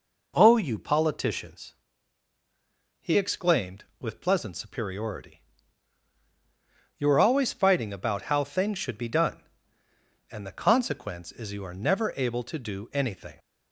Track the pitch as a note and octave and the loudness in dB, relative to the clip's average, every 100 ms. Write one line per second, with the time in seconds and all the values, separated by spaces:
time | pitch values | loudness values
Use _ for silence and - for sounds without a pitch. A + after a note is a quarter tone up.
0 | _ _ _ C#3+ G#3+ A#3 D#3 G#2+ - D3+ | _ _ _ 6 8 8 2 -4 2 2
1 | D#3+ - B2 - E2 - - _ _ _ | 2 0 -2 -4 -10 -18 -20 _ _ _
2 | _ _ _ _ _ _ _ _ _ _ | _ _ _ _ _ _ _ _ _ _
3 | - G3+ - - F3 D3 F2+ F#2+ - _ | 0 0 0 -2 2 2 0 -10 -20 _
4 | A#2 - - F#3 G2+ E2+ - - G#2 F#2+ | -8 -4 0 0 -2 -10 -10 -6 -6 -4
5 | A2 D#2+ - - _ _ _ _ _ _ | -6 -6 -12 -20 _ _ _ _ _ _
6 | _ _ _ _ _ _ _ _ _ _ | _ _ _ _ _ _ _ _ _ _
7 | D3 C#3+ G#3 C4+ C4 - F#3+ F3 G#2+ G2 | 2 6 6 4 0 2 2 2 0 -4
8 | A2 G2+ - D3 C#3+ - G3+ G3 - G#2+ | -2 -2 0 -2 0 -2 -2 -2 -6 -6
9 | A#2 D3 D#3 - _ _ _ _ _ _ | -2 0 0 -4 _ _ _ _ _ _
10 | _ _ _ A2 G2 - - B3+ - - | _ _ _ -10 -10 -2 2 2 0 -6
11 | - F2 E2+ - G#2 G2+ F#2+ F2+ A#2+ F#3+ | -6 -8 -12 -10 -8 -6 -8 -4 -2 0
12 | G#3+ - B2 A#2+ A#2+ D#3 G#2+ G2 A2 C#3+ | -2 -2 -2 -2 -6 -8 -6 -8 -6 -4
13 | C3 F#2+ E2 - _ _ _ | -4 -6 -14 -18 _ _ _